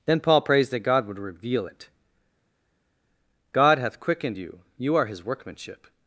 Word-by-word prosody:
Then 160 +1 +2
Paul 155 -1 +5
prays 140 -2 +3
that 125 -2 -4
God 125 +3 +1
would 100 -1 -11
reveal 100 +6 -5
it. - - -18 1.6
"God 150 +3 +6
hath 120 -3 -6
quickened 170 - -4
you," 90 -1 -14 0.2
"You 145 +6 -1
are 155 - +3
His 100 -5 -12
workmanship." - - -11
130 Hz, 160 wpm, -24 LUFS, 105-150 Hz, 1.6 s, God